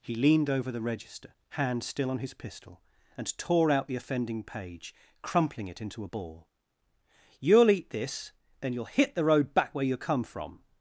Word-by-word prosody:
He 115 - -7
leaned 150 +4 +5
over 130 -2 -1
the 120 -1 -6
register, 115 -2 -7
hand 125 -4 -2
still 135 -2 -3
on 130 - -2
his 135 0 -7
pistol, - - -15 0.3
and - - -5
tore 165 -2 +3
out 140 -2 +2
the 130 - -4
offending 120 -3 -4
page, 90 -8 -11 0.3
crumpling 155 - 0
it 90 - -12
into 110 0 -9
a - - -9
ball. 85 -6 -10 0.9
"You'll 210 - +8
eat 190 -5 0
this, - - -6 0.3
then 130 -2 -3
you'll 120 -2 -5
hit 280 - +2
the 165 - +1
road 150 -3 +4
back - - +2
where 140 -2 -1
you 130 -1 0
come 135 -2 -1
from!" - - -12
130 Hz, 190 wpm, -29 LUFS, 115-150 Hz, 0.9 s, You'll